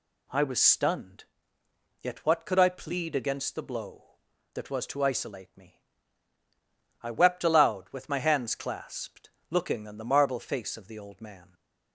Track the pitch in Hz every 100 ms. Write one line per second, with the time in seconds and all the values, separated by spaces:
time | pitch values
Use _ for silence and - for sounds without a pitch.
0 | _ _ _ 135 143 123 - - 147 175
1 | 95 92 - _ _ _ _ _ _ _
2 | 123 - - 165 - 185 185 180 - 175
3 | 165 135 131 139 - - 135 120 101 80
4 | - _ _ _ _ - - 135 - 139
5 | 139 127 117 98 92 - 90 _ _ _
6 | _ _ _ _ _ _ _ _ _ _
7 | 120 113 175 180 165 160 135 101 - 131
8 | - 139 143 147 117 - 127 101 - -
9 | - - - _ _ 170 170 120 107 104
10 | 113 143 139 123 - 135 107 - 98 110
11 | 101 98 110 95 90 90 _ _ _